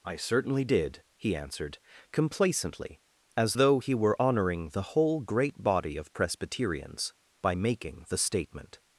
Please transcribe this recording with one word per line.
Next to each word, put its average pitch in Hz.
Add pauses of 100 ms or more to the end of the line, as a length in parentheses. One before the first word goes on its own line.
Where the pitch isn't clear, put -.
"I 92
certainly 131
did," 90 (140)
he 95
answered, 73 (340)
complacently, - (360)
as 113
though 135
he 131
were 107
honoring 92
the 98
whole 156
great 120
body 80
of 78
Presbyterians - (280)
by 92
making 90
the 90
statement. - (200)